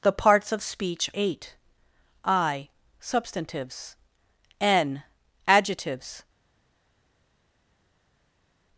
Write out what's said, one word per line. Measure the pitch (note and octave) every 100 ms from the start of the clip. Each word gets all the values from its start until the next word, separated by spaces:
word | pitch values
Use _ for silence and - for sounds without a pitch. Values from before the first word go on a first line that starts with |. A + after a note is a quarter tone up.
The | G3+
parts | F#3+ A3 G#3 -
of | G#3+
speech | - - F#3 E3+ -
eight: | G3+ G3+ D3+ - - _ _ _ _ _ _
I. | - F#3+ D#3+ C#3 C#3 _ _ _
Substantives. | - B3 A#3+ - D#3+ D#3 C3 - - - _ _ _ _ _ _
n. | G3+ F#3 D3 C#3+ - _ _ _ -
Adjectives. | G3+ G3+ F#3 E3 B2+ - - _ _ _ _ _ _ _ _ _ _ _ _ _ _ _ _ _ _ _ _ _ _ _ _ _